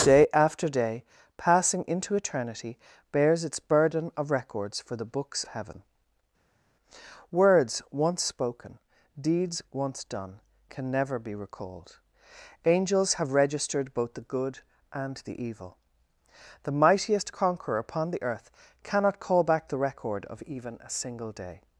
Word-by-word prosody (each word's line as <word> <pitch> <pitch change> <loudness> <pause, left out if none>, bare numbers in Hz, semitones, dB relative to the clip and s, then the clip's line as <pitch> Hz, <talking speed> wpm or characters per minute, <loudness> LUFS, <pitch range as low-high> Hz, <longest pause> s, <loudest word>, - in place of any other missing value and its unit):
Day 140 +2 +10
after 155 +3 +4
day, 120 -4 -1 0.3
passing 180 +1 +4
into 185 +5 -2
eternity, 120 - -5 0.3
bears 155 +3 +4
its 160 - -4
burden 160 +1 +3
of 150 0 -3
records 120 -6 -3
for 120 - -9
the 115 -1 -7
books 140 +5 -4
heaven. - - -11 1.5
Words 180 - +6
once 160 +5 +1
spoken, 120 -3 -4 0.4
deeds 170 +3 0
once 135 0 -4
done, 95 0 -10 0.3
can 135 -2 -8
never 135 -1 -1
be 110 -2 -10
recalled. 95 -3 -13 0.7
Angels 190 +3 +4
have 160 -6 -3
registered 140 -1 +1
both 120 -1 -3
the 115 - -13
good 130 0 -4 0.3
and 135 -2 -7
the - - -10
evil. 105 -7 -10 0.8
The 145 0 -3
mightiest 195 +5 +4
conqueror 180 - -1
upon 160 +8 -4
the - - -5
earth - - -5 0.3
cannot 200 -1 +2
call 180 -2 +3
back 160 -1 +1
the 140 - -4
record 120 -7 -3
of 115 - -13
even 125 -5 -11
a - - -21
single 115 -3 -6
day. 90 -5 -13
140 Hz, 140 wpm, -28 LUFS, 120-165 Hz, 1.5 s, Day